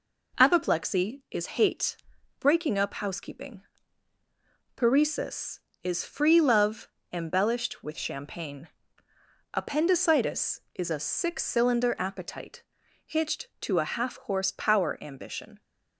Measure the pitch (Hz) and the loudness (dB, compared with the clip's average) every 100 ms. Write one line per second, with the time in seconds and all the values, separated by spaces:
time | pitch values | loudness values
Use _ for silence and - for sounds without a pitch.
0 | _ _ _ - 269 349 - 165 - 185 | _ _ _ 4 4 6 4 0 0 -2
1 | 196 277 _ 170 - - 202 - - - | -2 -6 _ -8 -6 2 2 2 -6 -6
2 | - - _ _ 269 330 320 196 202 - | -20 -20 _ _ 2 2 0 0 -2 -2
3 | 202 185 - - - 190 _ _ _ _ | -6 -6 -10 -12 -12 -14 _ _ _ _
4 | _ _ _ _ _ _ _ - 240 269 | _ _ _ _ _ _ _ 2 4 6
5 | 294 - - - - - _ _ 180 175 | 4 0 -6 -6 -12 -14 _ _ -4 -4
6 | - - 302 330 294 220 208 220 - _ | -6 0 4 6 6 4 2 -2 -18 _
7 | _ 180 165 185 214 233 - - 151 - | _ -6 0 2 2 0 -4 -6 -8 -6
8 | - 143 143 170 160 143 131 _ _ _ | -6 -6 -8 -8 -8 -10 -14 _ _ _
9 | _ _ _ _ _ - - 294 339 349 | _ _ _ _ _ -6 -2 0 2 4
10 | - 311 202 - - - _ - 170 151 | 4 4 2 -2 -6 -8 _ -6 -2 -2
11 | - - 339 339 - 233 247 240 240 - | -4 -2 -4 -4 -2 2 2 2 0 0
12 | 185 196 - - - - _ _ _ _ | -4 -6 -10 -10 -12 -16 _ _ _ _
13 | _ 311 320 - - _ - 180 151 - | _ -2 -2 -6 -10 _ 0 0 0 -4
14 | 254 - - 190 190 - - 214 160 - | -4 -6 -4 -2 -2 -4 2 2 2 -4
15 | 147 135 98 - - - _ _ _ | -10 -10 -10 -10 -12 -18 _ _ _